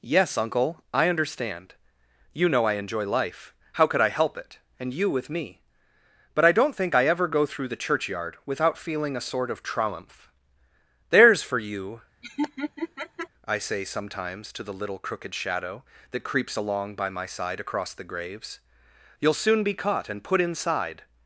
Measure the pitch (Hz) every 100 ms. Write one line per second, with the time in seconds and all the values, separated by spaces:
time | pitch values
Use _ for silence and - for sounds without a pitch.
0 | 113 160 180 - 110 123 139 165 _ 131
1 | 170 170 151 - 117 87 92 - _ _
2 | _ _ _ 143 175 131 113 104 101 110
3 | 101 120 98 - - _ _ - 156 135
4 | 110 123 160 - - - _ _ 127 135
5 | 202 135 - 165 110 - _ _ _ _
6 | _ _ _ - 165 170 202 - 185 139
7 | 135 170 175 151 147 - 127 120 - 143
8 | - 90 85 - - 135 160 - - 156
9 | 147 131 - 131 123 110 - - 110 85
10 | 95 - - _ _ _ _ _ _ _
11 | _ 180 233 202 - 123 107 101 95 113
12 | _ _ - - 294 - 294 - 330 -
13 | 320 - 330 _ - 107 - 104 98 110
14 | 101 - 90 95 107 - 101 95 101 95
15 | - 107 95 - 98 90 90 104 - -
16 | - 123 - 139 120 - 104 101 101 104
17 | 98 92 92 - 90 95 - 104 90 -
18 | 87 90 87 104 - - _ _ _ _
19 | - _ 151 147 214 220 208 196 202 135
20 | - 104 - 185 175 165 175 151 85 82
21 | - _